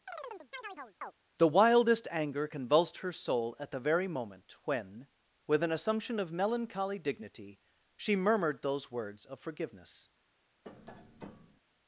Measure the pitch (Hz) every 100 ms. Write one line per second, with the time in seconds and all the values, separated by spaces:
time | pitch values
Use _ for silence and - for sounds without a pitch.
0 | - 679 554 403 277 523 427 359 247 _
1 | 220 _ _ - 165 156 226 240 226 226
2 | - 165 151 135 151 147 123 151 170 -
3 | 185 - - 127 117 - 143 131 131 170
4 | 190 147 110 95 _ - - 131 95 104
5 | 135 _ _ _ - 151 165 160 - 220
6 | 214 226 175 170 202 233 233 190 196 202
7 | 147 117 107 - 101 98 _ _ _ -
8 | - 196 190 220 165 131 139 139 - 120
9 | 104 104 - 135 165 151 156 101 85 -
10 | - _ _ _ _ _ - - - -
11 | - - - - - _ _ _